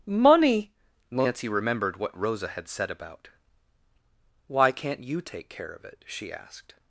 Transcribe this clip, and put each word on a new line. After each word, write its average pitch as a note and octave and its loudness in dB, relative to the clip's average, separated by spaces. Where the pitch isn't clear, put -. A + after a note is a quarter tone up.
"Money!" B3 6
Nancy B2 0
remembered G#2 0
what G2+ -4
Rosa G2+ -2
had E2+ -10
said F#2+ -6
about. E2+ -14
"Why C3+ 4
can't C#3 -8
you D3 -6
take - -14
care E2 -12
of E2 -18
it?" - -20
she F#2 -10
asked. - -18